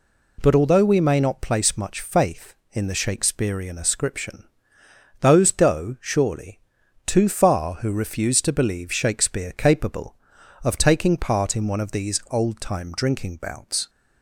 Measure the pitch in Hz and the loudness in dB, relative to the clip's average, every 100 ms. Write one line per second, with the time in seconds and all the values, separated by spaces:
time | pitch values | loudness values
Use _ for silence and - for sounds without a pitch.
0 | _ _ _ - 143 143 143 180 208 196 | _ _ _ 0 4 4 4 4 4 4
1 | 151 143 135 - - 110 - - 98 - | 4 2 0 -2 -4 0 0 -2 -10 -10
2 | - 175 107 80 - _ _ 110 98 90 | -2 0 0 -4 -20 _ _ -6 -4 -4
3 | - 95 - - 104 98 92 85 82 - | -4 -2 -4 -2 -4 -4 -8 -6 -4 -2
4 | 135 - - - _ _ _ _ _ _ | -6 -6 -14 -16 _ _ _ _ _ _
5 | _ _ 131 165 190 - 147 78 92 131 | _ _ 6 6 4 4 2 2 -8 -10
6 | - 151 127 76 - - _ _ _ _ | -4 0 0 -4 -14 -20 _ _ _ _
7 | - 180 202 - 185 113 80 87 110 104 | 2 2 2 4 4 4 -2 -6 -4 -4
8 | 107 - 110 127 - 143 120 87 87 - | -4 -2 0 0 0 -2 -2 -4 -8 -2
9 | 120 107 - 101 90 - 147 156 127 78 | -2 0 -2 -2 -8 0 2 2 -2 -6
10 | - _ _ _ - - 127 - 151 160 | -12 _ _ _ -20 -4 -4 2 4 4
11 | 180 170 - 107 98 117 107 101 104 104 | 2 0 0 0 0 -2 -2 -4 -4 -6
12 | 101 101 - 120 117 107 - 90 87 85 | -4 -6 -4 -2 -2 -4 -6 -6 -6 -4
13 | 131 135 95 82 - - - - - _ | -2 -2 -6 -8 -10 -12 -8 -8 -8 _
14 | _ _ | _ _